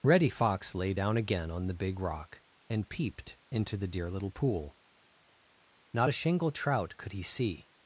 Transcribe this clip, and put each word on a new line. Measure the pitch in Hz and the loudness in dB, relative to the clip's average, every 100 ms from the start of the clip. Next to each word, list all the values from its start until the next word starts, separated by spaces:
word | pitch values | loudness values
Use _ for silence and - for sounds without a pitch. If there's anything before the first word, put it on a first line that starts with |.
Reddy | 135 180 151 | 8 6 6
Fox | - 113 95 - | 4 2 2 -2
lay | 95 95 | 0 0
down | 98 98 113 | 2 2 0
again | 107 92 82 | 2 0 0
on | 85 92 | -2 -4
the | |
Big | 87 95 92 | -2 -4 -2
Rock | 90 78 80 - _ _ _ | -4 -4 -10 -18 _ _ _
and | 110 101 | -2 -2
peeped | - 127 - - - _ | -4 -4 -6 -18 -20 _
into | 117 107 | -2 -2
the | 101 98 | -2 -4
Dear | 90 85 | -2 -4
Little | 95 98 | -4 -4
Pool. | - 139 92 73 - _ _ _ _ _ _ _ _ _ _ _ | -2 0 0 -6 -14 _ _ _ _ _ _ _ _ _ _ _
Not | 117 127 | 2 2
a | |
shingle | - 160 175 160 | 2 0 2 0
Trout | - - 127 87 - | -2 0 0 -2 -8
could | 98 | -8
he | 98 | -6
see. | 87 - 117 80 - _ | -4 -2 -2 -2 -14 _